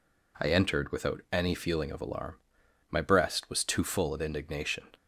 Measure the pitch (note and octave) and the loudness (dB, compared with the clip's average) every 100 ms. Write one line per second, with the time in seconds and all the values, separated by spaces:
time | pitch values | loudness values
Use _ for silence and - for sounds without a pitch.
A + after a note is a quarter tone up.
0 | _ _ _ - D2 E2+ G2+ D2 C#2+ D2 | _ _ _ -4 2 4 4 0 -2 -4
1 | - - - F2+ F2+ E2+ E2 D#2+ C#2+ - | -4 -4 -2 0 0 0 0 -2 -2 -6
2 | - - - - _ _ _ _ _ E2 | -6 -6 -8 -12 _ _ _ _ _ -2
3 | D#2+ F#2+ D2+ - - - - - F2 - | 6 6 6 -2 -4 -4 0 0 0 0
4 | D#2+ D2+ D#2 D2+ C#2+ D2 D2+ - - - | 0 -2 -2 -4 -4 -4 -4 -6 -8 -20